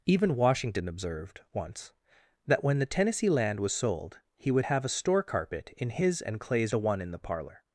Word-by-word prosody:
Even 190 -2 +4
Washington 120 -6 +2
observed, 85 -2 -8
once, - - -8 0.5
that - - +4
when 140 0 +3
the 135 - +2
Tennessee 205 +7 +2
Land 110 - +2
was 100 0 0
sold - - -2 0.2
he - - -4
would 130 0 +3
have 135 0 0
a - - -2
"store" 190 +7 +3
carpet 195 - -5
in 125 -3 -4
his 175 +6 +1
and 110 -1 -6
Clay's 115 -2 0
the 115 - +2
one 105 -3 0
in 90 -1 -7
the 85 - -9
parlor. - - -8
125 Hz, 200 wpm, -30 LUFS, 105-165 Hz, 0.5 s, Even